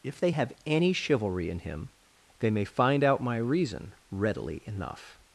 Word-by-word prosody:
If 140 Hz, +1 st, -9 dB
they 180 Hz, -, +3 dB
have 155 Hz, -3 st, 0 dB
any 160 Hz, +4 st, +4 dB
chivalry 105 Hz, -, 0 dB
in 85 Hz, +1 st, -7 dB
him, -, -, -10 dB, 0.5 s
they 115 Hz, -, +2 dB
may 105 Hz, -1 st, +1 dB
find 130 Hz, +7 st, +3 dB
out 135 Hz, -1 st, +5 dB
my 120 Hz, -2 st, -1 dB
reason 125 Hz, -, -1 dB, 0.2 s
readily 100 Hz, +2 st, -3 dB
enough." 100 Hz, -4 st, -10 dB
125 Hz, 170 wpm, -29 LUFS, 105-150 Hz, 0.5 s, out